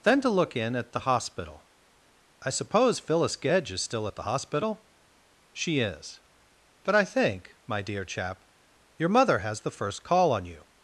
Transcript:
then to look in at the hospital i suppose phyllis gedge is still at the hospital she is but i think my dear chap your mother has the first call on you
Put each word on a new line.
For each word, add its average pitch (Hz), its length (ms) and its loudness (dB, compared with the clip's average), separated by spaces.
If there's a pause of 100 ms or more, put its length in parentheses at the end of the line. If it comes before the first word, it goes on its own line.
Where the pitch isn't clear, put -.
then 262 180 6
to 254 80 0
look 185 260 2
in 117 200 -2
at 120 180 -6
the 120 80 -4
hospital 92 640 -4 (760)
i - 80 -4
suppose 208 480 2
phyllis 156 380 0
gedge 143 360 0
is 92 120 -4
still 107 240 -4
at 98 100 -6
the - 60 -10
hospital 147 640 -4 (680)
she 151 280 -2
is 90 420 -4 (600)
but 196 140 2
i 202 80 4
think 127 500 -2 (100)
my 104 160 -4
dear 101 220 -6
chap 92 400 -8 (540)
your 165 120 0
mother 214 300 4
has 107 220 -6
the - 160 -6
first 101 260 -6
call 175 300 4
on 98 120 -2
you 82 200 -16 (180)